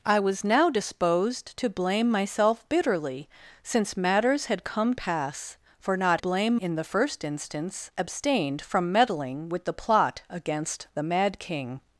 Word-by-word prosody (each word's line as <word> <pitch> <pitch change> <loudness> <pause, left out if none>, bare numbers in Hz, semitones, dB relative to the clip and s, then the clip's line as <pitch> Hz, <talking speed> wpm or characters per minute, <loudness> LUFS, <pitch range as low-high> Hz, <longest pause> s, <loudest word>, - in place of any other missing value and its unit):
I 210 0 +5
was 195 0 0
now 245 +12 +6
disposed 195 - 0
to 250 - -1
blame 195 +4 +1
myself 215 +2 +2
bitterly, 155 - 0 0.3
since 225 -4 -1
matters 215 +10 +3
had 205 -5 -2
come 225 +3 0
pass, 155 - -4 0.2
for 195 - -1
not 180 -3 +3
blame, 190 +7 +1
in 180 -8 -2
the 160 - -3
first 195 - -1
instance, 155 +5 -6
abstained 175 - -1
from 180 -3 0
meddling 165 - +2
with 180 0 -5
the 170 - -2
plot 220 +5 +2
against 155 -2 -5
the 150 - -3
mad 185 +5 +1
King. 135 -6 -7
190 Hz, 150 wpm, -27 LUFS, 165-215 Hz, 0.3 s, now